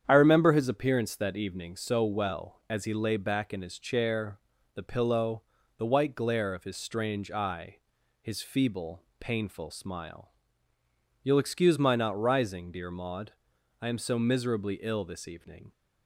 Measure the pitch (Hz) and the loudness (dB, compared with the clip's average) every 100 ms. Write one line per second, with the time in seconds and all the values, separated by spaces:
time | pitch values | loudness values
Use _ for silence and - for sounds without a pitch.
0 | - 143 147 160 165 151 127 110 127 131 | 8 8 10 8 8 6 2 -2 2 2
1 | 107 - 101 98 104 90 85 90 - 120 | 0 -2 -4 -2 -4 -6 -10 -12 -2 0
2 | 110 101 101 87 98 - _ 110 110 107 | 2 0 -2 -4 -10 -20 _ -4 -2 -2
3 | 110 110 98 104 107 98 90 - - 120 | 0 0 0 -4 -4 -8 -10 -12 -2 0
4 | 113 110 107 98 _ _ _ - 98 123 | 0 -2 -4 -10 _ _ _ -14 -6 -2
5 | 120 117 113 110 _ _ _ _ 117 135 | 2 2 0 -6 _ _ _ _ 2 2
6 | 147 120 117 117 101 95 98 - - 113 | 2 -2 0 0 -2 -4 -10 -12 -6 -4
7 | 107 101 95 107 98 85 82 - _ _ | -2 -4 -4 -4 -4 -6 -12 -18 _ _
8 | _ _ - 107 - 139 131 95 82 90 | _ _ -10 -10 -4 0 0 -2 -8 -12
9 | _ _ - 113 101 - 78 - 98 90 | _ _ -4 -4 -4 -8 -12 -10 -8 -8
10 | 80 - - _ _ _ _ _ _ _ | -10 -14 -20 _ _ _ _ _ _ _
11 | _ _ 131 143 - - 180 147 135 120 | _ _ 2 2 2 4 4 6 4 4
12 | 110 101 113 135 113 92 87 90 87 90 | 0 0 2 2 0 -4 -10 -10 -8 -8
13 | 90 92 107 _ _ _ _ _ 117 120 | -6 -8 -10 _ _ _ _ _ -6 -4
14 | - 120 117 127 123 110 101 98 110 110 | -2 0 2 2 0 -2 -4 -6 -4 -4
15 | 90 87 - 85 - - 110 _ _ _ | -6 -10 -12 -14 -16 -20 -20 _ _ _